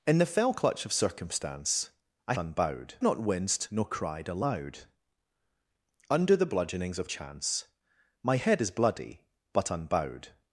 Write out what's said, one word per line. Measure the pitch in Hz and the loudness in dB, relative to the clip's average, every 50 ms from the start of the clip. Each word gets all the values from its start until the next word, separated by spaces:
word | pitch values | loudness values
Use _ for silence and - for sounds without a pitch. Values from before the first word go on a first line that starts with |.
| _ | _
In | - 156 | 4 4
the | 165 139 | 4 4
fell | - - 208 226 254 233 | 4 4 2 2 2 2
clutch | - - 135 - - - | 2 2 0 0 0 -4
of | 113 | -4
circumstance, | - - 110 92 - - 90 85 - - - 73 69 71 73 - - - - - _ _ _ _ _ _ _ | 0 0 0 0 -2 -4 -8 -6 -6 -4 -4 -6 -8 -6 -4 -2 -2 -2 -2 -6 _ _ _ _ _ _ _
I | - 123 | -2 -2
unbowed | 92 85 82 80 - 87 78 67 62 62 65 - - | -2 -2 -2 0 2 2 2 0 -6 -10 -14 -6 0
not | 254 220 - - | 0 0 0 2
winced | 113 104 95 90 92 98 - - - - | 0 0 0 0 0 -2 -2 -4 -4 -4
nor | 107 110 107 | -2 -2 -2
cried | - - - 98 82 78 80 80 - | -2 -4 -6 -4 -4 -6 -6 -6 -6
aloud. | 87 92 113 143 120 82 71 71 65 - - _ _ _ _ _ _ _ _ _ _ _ _ _ _ _ _ _ _ _ _ _ _ _ _ _ | -4 -2 -2 -2 -2 -2 -6 -8 -10 -14 -20 _ _ _ _ _ _ _ _ _ _ _ _ _ _ _ _ _ _ _ _ _ _ _ _ _
Under | 139 160 180 180 196 | 2 2 6 6 6
the | 180 190 | 4 4
bludgeonings | 165 104 90 87 82 95 90 90 90 90 90 | 2 2 0 0 0 -2 -4 -4 -2 -2 -4
of | 90 | -6
chance | - - - 76 71 73 73 - - - - - _ _ _ _ _ _ _ _ _ _ _ | -6 -6 -10 -10 -12 -10 -8 -6 -4 -4 -6 -8 _ _ _ _ _ _ _ _ _ _ _
My | - 123 131 | 0 2 2
head | 127 - 220 220 - | 2 4 2 2 2
is | 117 95 | 2 -2
bloody, | - - 117 113 - - 62 57 - - _ _ _ _ _ _ _ | 2 4 4 4 2 0 -10 -12 -14 -18 _ _ _ _ _ _ _
but | 98 - - | 0 2 2
unbowed. | 90 82 82 76 92 85 76 65 62 62 - - _ _ _ _ | -4 -4 -2 0 2 2 2 -2 -8 -12 -16 -20 _ _ _ _